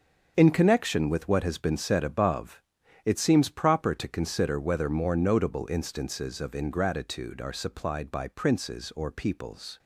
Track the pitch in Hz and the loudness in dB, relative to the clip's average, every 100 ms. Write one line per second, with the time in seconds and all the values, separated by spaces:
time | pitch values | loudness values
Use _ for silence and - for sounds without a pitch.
0 | _ _ _ - 160 - 180 233 - - | _ _ _ 6 6 8 4 4 2 0
1 | 76 82 - 98 90 82 82 78 - 95 | 2 0 2 0 2 -2 -2 -2 0 0
2 | 73 76 101 69 - - _ _ _ _ | 0 0 0 0 -8 -20 _ _ _ _
3 | - 104 - 160 139 - - 160 98 78 | -2 0 4 6 4 0 2 2 0 -2
4 | - - 82 - 82 73 73 85 73 78 | -6 -4 -4 0 0 0 -2 -2 0 0
5 | 87 85 92 110 87 69 - 85 - - | 0 2 2 2 0 -4 -4 -4 -4 -6
6 | 65 - 67 62 71 71 73 82 95 78 | -8 -6 -8 -6 -8 -4 -4 -2 -2 -2
7 | - - 60 62 64 - - - 82 76 | -8 -10 -10 -10 -10 -6 -8 -6 -6 -6
8 | 69 69 67 - 151 120 - 60 - - | -6 -8 -8 -2 0 0 -2 -10 -12 -6
9 | 76 - 107 92 60 50 - - | -6 -4 -4 -4 -10 -12 -18 -18